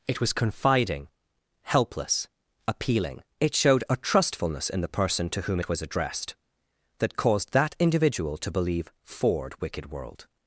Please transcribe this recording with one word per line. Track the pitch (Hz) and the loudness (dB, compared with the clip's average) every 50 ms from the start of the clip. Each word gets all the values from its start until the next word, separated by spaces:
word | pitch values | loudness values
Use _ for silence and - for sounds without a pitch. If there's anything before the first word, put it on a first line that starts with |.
| _ | _
It | - 160 - | -4 -2 0
was | 120 - - | -2 -2 0
confiding, | - 120 110 - - - 135 135 127 120 98 78 71 69 - _ _ _ _ _ _ _ _ _ _ _ | 0 -2 -2 -2 2 2 4 4 4 2 0 -2 -6 -6 -14 _ _ _ _ _ _ _ _ _ _ _
helpless, | - - 139 120 - - - 71 - - - - _ _ _ _ _ _ _ _ | 2 2 2 2 2 -2 -8 -4 -2 -2 -4 -4 _ _ _ _ _ _ _ _
appealing. | - - _ - - 117 110 90 71 65 64 - _ _ _ | -6 -4 _ 0 0 2 2 0 -2 -6 -12 -16 _ _ _
It | 151 151 - | -2 0 0
showed | - - 143 135 127 - - | 4 4 6 6 4 4 0
a | 135 | -2
trustfulness | - - - - 196 175 - - - 92 82 78 69 - - | -2 0 2 4 4 4 2 -4 -4 -4 -4 -2 -4 -6 -4
in | - 92 | -2 -2
the | 85 | -2
person | - - - 98 90 - - 87 85 | -2 0 0 0 0 0 -2 -2 -2
to | - - | -4 -4
whom | - - 95 | -2 -2 -2
it | 87 85 - | -2 -2 -2
was | 85 78 | -4 -4
addressed | 80 76 - 90 78 67 - - - - - _ _ _ _ _ _ _ _ _ _ _ _ _ | -4 -6 -4 -4 -4 -4 -6 -8 -10 -12 -14 _ _ _ _ _ _ _ _ _ _ _ _ _
that | 117 110 - | -4 -2 -2
caused | - - 123 107 101 - _ | 0 2 2 2 2 0 _
that | - 131 151 151 - _ | 2 2 2 2 0 _
individual | 175 170 156 160 156 147 - - 85 73 73 | 2 2 4 4 2 2 2 0 -4 -4 -4
to | - - 92 | -6 -6 -2
believe | 82 92 87 90 87 85 82 - _ _ _ | -2 0 0 0 0 -2 -4 -6 _ _ _
Ford | - - - - 117 90 78 65 - - _ | -20 -4 2 2 2 2 2 -4 -8 -8 _
wicked | 90 78 - - - 71 | -6 -6 -6 -8 -10 -8
world. | 76 69 64 58 - - - _ _ _ _ | -10 -10 -10 -10 -14 -16 -20 _ _ _ _